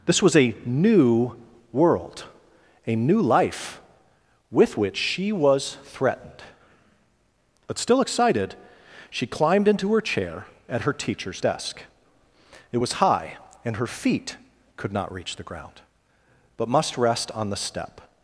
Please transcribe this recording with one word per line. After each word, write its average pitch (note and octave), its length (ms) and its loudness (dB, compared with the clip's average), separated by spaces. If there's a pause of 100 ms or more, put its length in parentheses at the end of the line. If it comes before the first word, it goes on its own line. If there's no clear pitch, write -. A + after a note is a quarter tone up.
This - 160 2
was G3 140 4
a B2 200 6 (100)
new B2+ 680 4 (360)
world, A#2 540 0 (640)
a A2+ 80 0
new C#3+ 260 2
life, C#3+ 580 0 (720)
with E3 300 2
which G2 200 -2
she - 360 -4
was C#3 520 2
threatened. - 580 -4 (1200)
But - 120 -8
still B3+ 220 2
excited, G3+ 540 0 (560)
she - 160 -6
climbed F#3+ 400 2
into G3+ 260 2
her A3 80 2
chair F2+ 460 -6 (220)
at A#2+ 140 -4
her C#3+ 100 0
teacher's - 480 -6
desk. - 440 -4 (920)
It B2 60 -2
was A#2+ 160 0
high, G2 440 0 (280)
and A2+ 120 -4
her A#2 100 -4
feet - 500 -4 (400)
could G2 160 -8
not F#2 200 -4
reach F2+ 240 -10
the F#2 60 -14
ground, E2 380 -14 (760)
but A2+ 120 -2
must D3 280 0
rest A#2+ 340 0
on G#2+ 180 -4
the G2 80 -4
step. - 440 -10 (240)